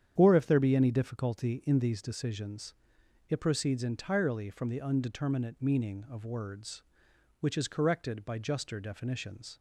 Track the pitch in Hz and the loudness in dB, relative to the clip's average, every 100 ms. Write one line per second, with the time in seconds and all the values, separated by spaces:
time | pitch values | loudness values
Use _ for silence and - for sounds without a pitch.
0 | _ - 190 175 - 147 135 131 131 123 | _ 6 8 8 6 4 6 6 4 2
1 | 127 120 127 113 120 123 - 139 120 107 | -2 -4 -4 -2 -4 -2 2 2 2 -2
2 | - - 127 104 104 104 - _ _ _ | -6 -6 -6 -6 -8 -10 -14 _ _ _
3 | _ _ _ 156 165 147 143 127 120 113 | _ _ _ 0 0 2 0 0 -2 -4
4 | - 196 165 113 101 - 123 127 139 135 | -2 0 0 -2 -6 -6 -4 -4 0 0
5 | 123 - 143 135 117 - 131 139 110 98 | 0 -4 -2 -2 -2 -2 0 2 0 -6
6 | 117 117 113 120 101 101 110 - _ _ | -10 -10 -8 -6 -6 -10 -12 -16 _ _
7 | _ _ _ _ 151 - 127 - 151 170 | _ _ _ _ -2 -2 -4 0 0 0
8 | - 107 107 113 110 143 - 107 104 98 | -4 -8 -6 -6 -4 -6 -6 -8 -8 -8
9 | 120 123 104 98 - - | -6 -6 -8 -12 -16 -18